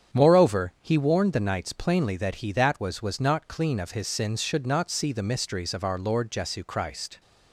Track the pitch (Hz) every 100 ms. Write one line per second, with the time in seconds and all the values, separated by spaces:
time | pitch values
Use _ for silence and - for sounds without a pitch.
0 | _ 120 147 180 165 101 90 _ - 160
1 | 139 170 202 127 101 95 - - - 180
2 | 123 92 98 - 107 98 131 - 95 -
3 | 107 - 131 156 - - 160 117 87 113
4 | 95 - 107 110 - 160 127 147 175 -
5 | 151 110 98 123 - 98 87 95 98 92
6 | 101 113 117 - 90 - 87 113 82 -
7 | - - _ _ _